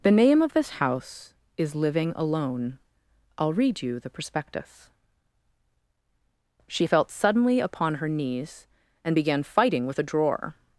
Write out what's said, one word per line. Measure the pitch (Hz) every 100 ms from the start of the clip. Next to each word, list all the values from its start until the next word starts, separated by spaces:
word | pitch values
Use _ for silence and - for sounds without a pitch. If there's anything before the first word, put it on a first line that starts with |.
The | 202
name | 208 247 302
of | 320
this | 320 285 -
house | 135 131 - - - _ _ -
is | 156
Living | 151 151 156 160
Alone. | - 156 156 139 127 123 131 _ _ _ _ _ -
I'll | 156
read | 170 269 208
you | 127 120
the | 131
prospectus." | - - 151 - - - - - _ _ _ _ _ _ _ _ _ _ _ _ _ _ _ _ _ _
She | - 170
felt | 160 -
suddenly | - 208 220 247 247
upon | - - 160
her | 151 156
knees | 151 135 123 151 - _ _ _ _
and | 160
began | 160 151 143
fighting | 143 - 247 135 123
with | 139
a |
drawer. | 147 151 156 - - - _